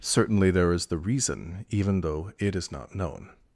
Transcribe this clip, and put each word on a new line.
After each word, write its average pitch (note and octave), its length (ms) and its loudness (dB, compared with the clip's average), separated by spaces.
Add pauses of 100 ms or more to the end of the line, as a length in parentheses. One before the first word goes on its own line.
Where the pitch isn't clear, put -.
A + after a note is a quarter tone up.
Certainly G2+ 460 4
there F2 240 4
is F2 140 -2
the F2 100 -2
reason, F2+ 720 -4
even G2 320 2
though D#2+ 380 -4
it G2+ 160 -2
is F2 160 -4
not - 240 -12
known. F2 340 -8 (260)